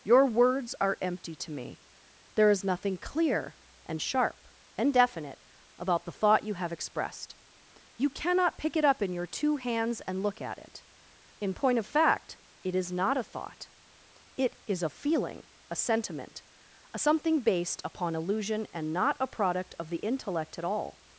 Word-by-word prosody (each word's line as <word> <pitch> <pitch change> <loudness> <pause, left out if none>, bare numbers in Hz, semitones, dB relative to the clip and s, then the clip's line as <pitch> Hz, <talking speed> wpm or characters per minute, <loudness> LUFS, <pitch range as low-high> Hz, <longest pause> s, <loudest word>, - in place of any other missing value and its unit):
"Your 250 +6 +8
words 250 0 +3
are 195 0 +2
empty 180 -2 -4
to 150 +2 -7
me. 135 -5 -9 0.5
There 215 -1 +7
is 205 -2 +4
nothing 190 0 -1
clear 325 - -1 0.3
and 160 -1 -5
sharp 260 - 0 0.3
and 285 - +3
definite 180 - +3 0.4
about 175 -1 0
the 170 - -7
thought 215 +3 +5
you 210 -1 -4
have 175 -1 -4
expressed. 170 - -5 0.6
You 280 +5 +2
cannot 360 +5 +2
pick 315 +2 -3
it 310 -2 +4
up 275 -5 +5
in 190 -3 0
your 175 0 -4
two 300 +7 0
hands 235 -3 -1
and 190 +1 -4
look 205 +1 -2
at - - -6
it. - - -16 0.6
In 195 -2 -2
point 250 +2 +2
of 220 - -4
fact, 305 +8 +3 0.3
it 185 0 -2
is 185 -1 0
not 190 +10 +1
a 255 - 0
thought. - - -10 0.7
It 260 -2 +1
is 195 -4 -2
a 160 - 0
feeling, 295 - -2 0.3
a - - -5
sentiment, 225 -1 -1 0.5
a - - -5
something 315 0 +3
based 175 -5 +1
upon 170 -3 -3
illusion 215 +5 -2
and 155 -1 -4
not 180 - +2
a 260 - +1
product 185 -6 -1
of 165 -1 -8
the 170 - -3
intellect 195 -11 -3
at 170 - -7
all." 205 +4 -3
210 Hz, 175 wpm, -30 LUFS, 180-255 Hz, 0.7 s, Your